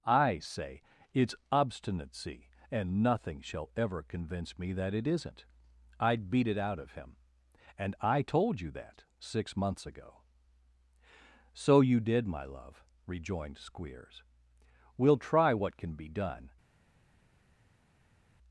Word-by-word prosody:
I - - +5
say 65 -2 -9 0.3
it's 130 -2 +3 0.2
obstinacy, 100 - -2 0.2
and 100 -1 0
nothing 105 - +1
shall - - -8
ever 110 -7 -1
convince 85 +1 -8
me 90 +1 -5
that 95 +1 -3
it 110 +1 -2
isn't. 160 -1 -2 0.5
I'd 110 -5 +2
beat 125 -1 +4
it 105 -1 0
out 100 -1 -2
of - - -14
him; - - -16 0.6
and 100 0 -4
I 145 0 +3
told 185 - +1
you 80 -4 -8
that, - - -15 0.2
six - - -5
months 95 -1 -2
ago.' - - -17 1.3
'So 140 -1 +8
you 125 -2 +6
did, 115 0 +1
my 75 -7 -5
love,' 65 0 -17 0.2
rejoined 85 -5 -7
Squeers. 65 -1 -14 0.7
'We'll 140 +3 +7
try 160 -4 +5
what 100 -3 -2
can 85 -4 -8
be 75 0 -13
done. 65 -3 -6
100 Hz, 130 wpm, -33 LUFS, 85-120 Hz, 1.3 s, So